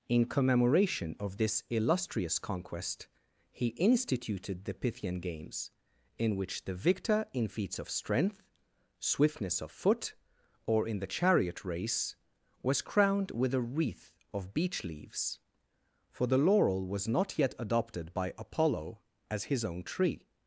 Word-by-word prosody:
In 120 0 +5
commemoration 125 - +3
of 100 -1 -5
this 110 -1 +1
illustrious 115 - +1
conquest 90 -2 -5 0.4
he 120 - -1
instituted 120 - +1
the 100 - -3
Pythian 95 -5 -3
games, 85 -3 -6 0.5
in 110 -2 +1
which 95 0 -4
the 95 - -3
victor 190 - +2
in 120 -4 0
feats 105 -3 -4
of - - -8
strength, 190 - 0 0.6
swiftness 140 - +2
of - - -8
foot, - - +1 0.5
or 110 0 +2
in 105 -3 -2
the 95 - -5
chariot 95 - +2
race 90 +6 -1 0.5
was 130 +2 +2
crowned 200 -1 +3
with 130 +2 0
a 130 - +3
wreath 130 +2 -3 0.2
of 100 -1 -6
beech 175 - -1
leaves; 80 -3 -4 0.7
for 125 - -1
the 130 +1 +4
laurel 135 - +4
was 100 +1 -2
not 135 - 0
yet 135 -4 +3
adopted 115 -7 -2
by 95 0 -2
Apollo 115 - -1 0.3
as 105 - -2
his 130 -5 0
own 90 -4 -4
tree. - - -1
115 Hz, 140 wpm, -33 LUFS, 95-140 Hz, 0.7 s, In